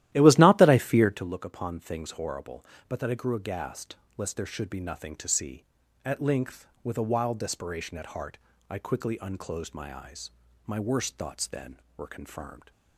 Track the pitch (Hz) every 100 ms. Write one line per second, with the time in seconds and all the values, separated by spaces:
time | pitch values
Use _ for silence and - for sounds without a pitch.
0 | _ 143 151 143 170 202 170 127 - 117
1 | 107 - 92 92 87 - 90 85 - 82
2 | 78 - 80 69 67 62 - - _ 123
3 | 123 120 127 117 98 90 69 - - -
4 | _ - 101 - 98 - 101 95 90 -
5 | 78 76 - - 71 62 _ _ _ _
6 | 131 139 143 135 127 - - _ 120 117
7 | 110 117 120 113 104 - 87 85 - 80
8 | 76 78 73 - _ _ _ 98 - 123
9 | 117 113 101 92 - 82 80 73 71 67
10 | 67 - - _ _ _ - 107 104 131
11 | - - 76 - - - 65 65 _ -
12 | 76 - 71 - 71 64 - _ _